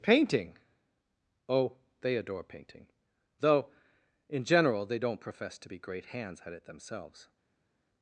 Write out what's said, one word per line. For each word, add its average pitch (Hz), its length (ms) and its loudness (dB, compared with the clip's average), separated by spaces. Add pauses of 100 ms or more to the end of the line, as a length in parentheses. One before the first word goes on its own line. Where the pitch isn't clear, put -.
Painting! 175 560 4 (880)
oh, 131 260 2 (280)
they 127 140 -2
adore 95 280 -6
painting - 440 -20 (520)
though 147 280 4 (640)
in 139 140 -4
general 131 440 4
they 117 100 -4
don't 113 240 -4
profess - 380 -12
to - 100 -18
be 92 100 -12
great 92 280 -10
hands 101 400 -10
at 85 80 -12
it 82 100 -18
themselves. 78 680 -16 (720)